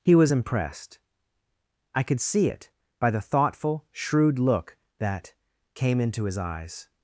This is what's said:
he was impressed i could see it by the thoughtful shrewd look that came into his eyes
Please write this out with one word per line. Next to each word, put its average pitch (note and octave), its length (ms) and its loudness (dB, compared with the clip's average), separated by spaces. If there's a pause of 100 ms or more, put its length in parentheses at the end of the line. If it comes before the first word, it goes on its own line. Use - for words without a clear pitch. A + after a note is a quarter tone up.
he F3 120 6
was D#3 180 6
impressed A#2 680 -4 (920)
i C3+ 100 -2
could B2+ 180 -2
see G3+ 260 0
it - 260 -4 (280)
by A#2+ 120 2
the G#2+ 100 -2
thoughtful D3 680 -2
shrewd D3+ 480 0
look B2 380 0 (220)
that G2 340 -6 (400)
came B2 280 0
into A#2 240 -2
his F#2+ 120 -4
eyes E2+ 520 -10 (140)